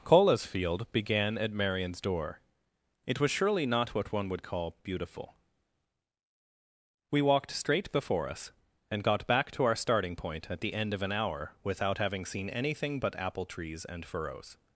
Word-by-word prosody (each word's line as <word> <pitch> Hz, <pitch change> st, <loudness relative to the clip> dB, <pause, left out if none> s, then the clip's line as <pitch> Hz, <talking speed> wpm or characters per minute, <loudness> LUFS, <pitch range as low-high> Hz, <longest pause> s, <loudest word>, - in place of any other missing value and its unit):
Colas' 165 Hz, -, +8 dB
field 90 Hz, +4 st, -2 dB
began 105 Hz, -1 st, +2 dB
at 110 Hz, 0 st, 0 dB
Marion's 95 Hz, -3 st, -1 dB
door. 90 Hz, -6 st, -3 dB, 0.6 s
It 125 Hz, +2 st, -1 dB
was 145 Hz, -1 st, +4 dB
surely 195 Hz, -3 st, +3 dB
not 120 Hz, -2 st, +1 dB
what 105 Hz, -, -2 dB
one 100 Hz, -2 st, -1 dB
would 90 Hz, -, -4 dB
call 85 Hz, -3 st, -5 dB
beautiful. 90 Hz, -3 st, -7 dB, 1.8 s
We 145 Hz, -, +5 dB
walked 140 Hz, 0 st, +4 dB
straight -, -, +1 dB
before -, -, 0 dB
us, -, -, -9 dB, 0.4 s
and 105 Hz, -1 st, -2 dB
got 105 Hz, -1 st, +3 dB
back -, -, +4 dB
to -, -, 0 dB
our 115 Hz, -, +5 dB
starting 105 Hz, -7 st, +1 dB
point 80 Hz, +2 st, -7 dB
at 90 Hz, -, -5 dB
the -, -, -2 dB
end 105 Hz, 0 st, -1 dB
of 100 Hz, -, -3 dB
an 100 Hz, 0 st, -1 dB
hour 105 Hz, 0 st, -2 dB
without 100 Hz, 0 st, 0 dB
having 100 Hz, -3 st, -1 dB
seen 100 Hz, +2 st, -5 dB
anything 145 Hz, +4 st, -1 dB
but -, -, -1 dB
apple 95 Hz, 0 st, -4 dB
trees 80 Hz, -3 st, -8 dB
and 85 Hz, -1 st, -10 dB
furrows. -, -, -7 dB
100 Hz, 170 wpm, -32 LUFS, 90-120 Hz, 1.8 s, Colas